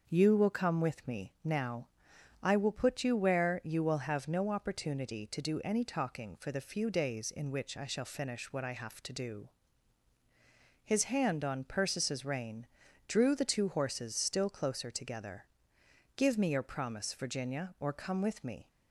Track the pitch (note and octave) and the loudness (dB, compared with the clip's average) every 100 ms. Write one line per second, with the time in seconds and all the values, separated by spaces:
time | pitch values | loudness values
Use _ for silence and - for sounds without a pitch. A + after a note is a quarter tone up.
0 | _ E3 G3+ G#3+ G#3 - F3+ E3 E3 - | _ 6 8 8 4 4 2 4 2 0
1 | - A2+ F#2+ _ D#3 D3+ B2 A#2+ - _ | -6 -6 -8 _ -2 0 -2 -6 -12 _
2 | - - - - F#3 G#3 G#3 - G#3 - | -20 -20 -20 -4 2 4 2 4 2 2
3 | B3+ A#3 F#3+ F3+ F3 F3+ D#3+ D#3+ D#3 D3+ | 2 4 6 6 4 0 0 2 2 2
4 | C3 D3 C#3+ F3 G3+ G3+ - F#3+ D#3 C#3 | 2 -2 0 0 0 -2 -4 -4 -2 -2
5 | C3 A2 G#2+ - C#3+ D#3 - A3+ A#3+ - | -4 -6 -6 -6 -2 -2 0 0 0 -2
6 | B2+ - G#2+ E2+ - C3+ - G#3 A3 F3+ | -4 -4 -12 -8 -6 -6 -4 -2 0 2
7 | C#3 A2 - - C#3+ C3+ - - C3+ - | 0 -2 -6 -6 -4 -4 -6 -8 -6 -6
8 | B2+ - C3+ A#2+ - C3+ B2+ A#2 C3 - | -6 -6 -6 -6 -8 -6 -6 -6 -10 -12
9 | - B2+ B2 G#2 A2+ _ _ _ _ _ | -12 -8 -6 -8 -14 _ _ _ _ _
10 | _ _ _ _ _ _ - _ - G#3+ | _ _ _ _ _ _ -20 _ -2 0
11 | - C4+ B3 D#3 C#3 C3+ C3 - F#3+ - | 2 2 2 2 -2 -4 -4 -2 0 0
12 | - C#3 C3+ C3+ A2+ A2 A#2 _ - - | -2 -2 -2 -4 -4 -10 -14 _ -20 -20
13 | - G#3 B3+ C#4+ C#4 - G3 D#3 C3+ - | 0 4 4 4 2 2 2 2 0 -2
14 | A#2 - - F#3+ G3 - C#3 B2+ A#2+ - | -6 -4 -2 0 0 0 -2 -2 -8 -8
15 | B2 A2+ G#2 F#2 - _ _ _ _ _ | -8 -8 -8 -12 -16 _ _ _ _ _
16 | _ - C4+ A3 F#3 C#3 - - B2+ G#2+ | _ 2 2 4 2 2 -2 -6 -4 -4
17 | - - C3 C3 B2+ C3+ F#3 - C#3+ C#3+ | -8 -6 -6 -4 -4 -4 -8 -4 -6 -4
18 | - F#3+ G#3 - B2+ F2 - _ _ | -4 0 0 -2 -8 -10 -14 _ _